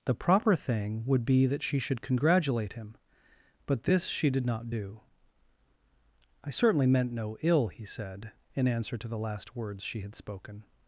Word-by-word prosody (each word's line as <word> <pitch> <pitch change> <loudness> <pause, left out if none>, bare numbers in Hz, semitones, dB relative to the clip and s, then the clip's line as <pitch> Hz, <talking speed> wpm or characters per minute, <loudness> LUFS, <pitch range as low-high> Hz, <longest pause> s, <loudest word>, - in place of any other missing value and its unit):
The 125 - +1
proper 200 - +4
thing 110 -6 -3
would 130 -3 +2
be 130 +1 +5
that 140 +2 -1
she 140 - 0
should 130 -2 -2
congratulate 130 - +2
him, 110 -2 -12 0.7
but 135 -5 -1
this 185 -1 +3
she 150 - +1
did 135 -1 -1
not 115 -1 -3
do. 110 -2 -6 1.4
"I 145 - -7
certainly 175 - +4
meant 130 -1 +3
no 110 -2 -5
ill," 160 -7 +4
he 110 - -12
said, 100 +1 -9 0.2
in 130 -2 +2
answer 120 -1 -2
to 115 - -9
the 115 0 -5
last 110 +1 -6
words 105 -4 -7
she 110 - -5
had 100 +2 -11
spoken. 105 +1 -11
120 Hz, 175 wpm, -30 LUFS, 110-135 Hz, 1.4 s, be